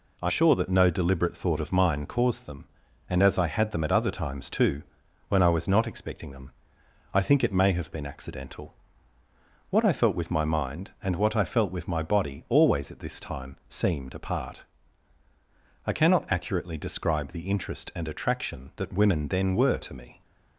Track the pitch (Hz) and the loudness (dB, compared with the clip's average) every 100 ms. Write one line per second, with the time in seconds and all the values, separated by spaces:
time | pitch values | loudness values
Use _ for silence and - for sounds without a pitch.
0 | _ _ 87 - 165 113 90 92 92 87 | _ _ -4 2 4 4 4 4 4 4
1 | 87 87 87 - 90 76 78 92 92 73 | 2 2 0 0 -2 -2 0 2 2 0
2 | 73 - 123 - - 69 - _ _ _ | -4 0 0 -2 -8 -14 -16 _ _ _
3 | _ 90 98 92 85 - 107 82 78 95 | _ 4 4 4 -2 0 -2 0 0 0
4 | 117 - 76 67 - - 117 71 - _ | 0 -4 -6 -4 -6 0 0 0 -10 _
5 | _ _ _ 98 87 82 98 101 113 - | _ _ _ 4 4 4 2 2 0 -8
6 | - 71 73 67 65 _ _ _ _ _ | -10 -10 -12 -12 -14 _ _ _ _ _
7 | _ 98 - 143 107 95 98 87 80 80 | _ -2 2 2 4 4 4 2 -2 -6
8 | 71 - - 71 69 - 73 _ _ _ | -8 -8 -10 -8 -10 -12 -14 _ _ _
9 | _ _ _ _ _ _ _ 202 233 147 | _ _ _ _ _ _ _ 2 2 2
10 | 113 87 82 80 78 78 67 78 95 _ | 2 2 0 0 2 0 -2 -6 -12 _
11 | 101 87 107 110 95 120 101 90 90 85 | -4 0 0 2 0 0 0 -2 -2 -2
12 | 80 104 76 69 - 139 156 73 71 - | 0 0 0 -8 0 4 4 2 -2 -8
13 | 85 - - 73 65 71 _ - 104 76 | -8 -8 -8 -8 -8 -16 _ 0 0 0
14 | 65 73 - 87 65 - - _ _ _ | -4 -10 -4 -4 -4 -12 -20 _ _ _
15 | _ _ _ _ _ _ _ _ - 101 | _ _ _ _ _ _ _ _ -6 2
16 | 160 185 - 90 - 92 90 78 82 - | 4 2 2 -2 0 -4 -2 -6 -4 -2
17 | - 78 71 85 82 95 - 76 - 87 | 0 0 -2 -6 -2 -2 -2 -8 -6 -6
18 | 78 - - 127 - 69 67 - 92 90 | -6 -2 -2 -2 -4 -8 -12 -8 -4 2
19 | 104 80 73 92 95 95 135 90 - 64 | 4 4 2 0 2 2 2 0 -4 -12
20 | 62 - _ _ _ | -14 -20 _ _ _